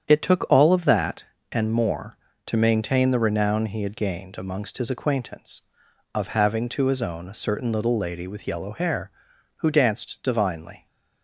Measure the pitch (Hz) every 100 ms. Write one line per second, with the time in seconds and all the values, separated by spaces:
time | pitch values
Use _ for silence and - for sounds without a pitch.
0 | - 151 - 180 - 135 156 185 160 104
1 | 80 - - _ _ 120 110 113 110 80
2 | 110 - _ _ - 113 113 110 - 131
3 | 131 127 110 104 104 107 110 107 101 104
4 | 101 87 92 98 95 95 104 - 117 -
5 | 147 135 117 - - - _ _ _ _
6 | _ 107 95 110 104 113 120 - 135 131
7 | 101 85 87 101 - 104 120 110 113 117
8 | 87 87 92 104 - 85 95 107 175 113
9 | 90 _ _ _ _ _ 156 147 123 104
10 | - - - 117 98 80 82 - _ _
11 | _ _